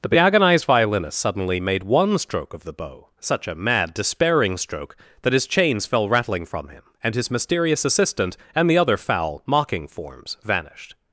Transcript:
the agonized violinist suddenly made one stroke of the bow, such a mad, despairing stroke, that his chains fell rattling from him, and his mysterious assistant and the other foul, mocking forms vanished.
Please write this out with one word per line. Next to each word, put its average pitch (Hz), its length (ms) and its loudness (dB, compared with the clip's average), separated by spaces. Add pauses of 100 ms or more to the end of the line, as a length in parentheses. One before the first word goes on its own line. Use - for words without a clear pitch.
the 156 80 4
agonized 180 480 6
violinist 104 540 2
suddenly 92 400 -2
made 95 240 0
one 175 340 2
stroke - 380 -6
of 80 80 -16
the 80 100 -12
bow, 69 360 -14 (100)
such - 280 -4
a 90 60 -8
mad, 90 400 -2
despairing 120 640 0
stroke, - 380 -10 (260)
that 127 120 0
his 131 120 2
chains 147 400 0
fell 107 240 0
rattling 107 360 0
from 73 240 -10
him, - 120 -20 (220)
and 113 100 -2
his 131 160 -4
mysterious 160 560 -2
assistant 131 500 0 (200)
and 170 120 2
the 165 120 4
other 120 180 2
foul, 80 480 -4
mocking 127 440 0
forms 69 560 -14
vanished. 90 500 -6 (180)